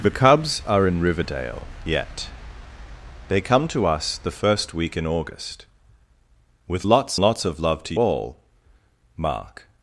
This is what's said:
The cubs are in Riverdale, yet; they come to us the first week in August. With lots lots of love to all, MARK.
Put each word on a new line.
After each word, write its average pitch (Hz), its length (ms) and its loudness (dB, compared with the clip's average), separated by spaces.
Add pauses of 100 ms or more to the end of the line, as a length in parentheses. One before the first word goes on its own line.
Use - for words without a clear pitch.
The 104 80 4
cubs 147 560 4
are 98 220 4
in 87 120 2
Riverdale, 78 680 -2 (180)
yet; - 440 -4 (960)
they 98 120 2
come 131 280 2
to 123 180 0
us 78 380 0
the 87 80 -4
first - 420 0
week 82 240 -2
in 82 80 -4
August. - 640 -6 (1000)
With 90 200 -2
lots 127 360 4
lots 143 240 2
of 78 160 -4
love 80 240 0
to - 140 -8
all, 71 400 0 (760)
MARK. 67 540 -6 (140)